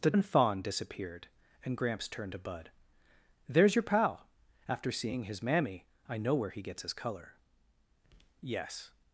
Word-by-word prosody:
The 155 - +5
and 200 -1 +5
fawn 105 - +5
disappeared, 95 -2 -6 0.4
and 130 -1 -3
Gramps 120 -5 -1
turned 105 -6 -8
to 100 - -8
Bud. 85 -3 -10 0.8
"There's 185 +8 +8
your 235 - +5
pal. 210 +1 +2 0.4
After - - -2
seeing 125 -3 -3
his 105 0 -8
mammy, 125 - +1 0.2
I 115 - -4
know 120 +7 +2
where 145 - 0
he 105 - -10
gets - - -8
his - - -3
color." - - -8 1.1
"Yes." - - -6
120 Hz, 160 wpm, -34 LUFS, 95-155 Hz, 1.1 s, There's